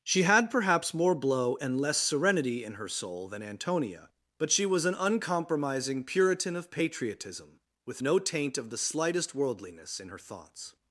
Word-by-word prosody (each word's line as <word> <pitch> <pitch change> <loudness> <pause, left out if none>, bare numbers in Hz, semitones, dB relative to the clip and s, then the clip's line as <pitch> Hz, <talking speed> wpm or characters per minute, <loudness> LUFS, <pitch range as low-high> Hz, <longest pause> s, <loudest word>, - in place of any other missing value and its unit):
She 185 - +4
had 220 +5 +6
perhaps 175 -8 +2
more 175 +2 +3
blow 130 -3 0
and 130 -2 -2
less 150 +2 +1
serenity 145 -7 +2
in 110 - -10
her 105 +1 -10
soul 90 +1 -6
than 105 +2 -11
Antonia, 105 - -5 0.3
but 155 -1 -2
she 195 +5 +6
was 185 -3 +1
an 180 +1 +2
uncompromising 160 - -1
Puritan 185 +3 +2
of 175 0 -8
patriotism 165 0 -5 0.3
with - - -9
no 145 +8 +3
taint 150 -8 -2
of 115 - -8
the 120 - -9
slightest 170 +3 -1
worldliness 100 - -5
in - - -15
her - - -14
thoughts. - - -15
155 Hz, 170 wpm, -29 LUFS, 130-180 Hz, 0.3 s, had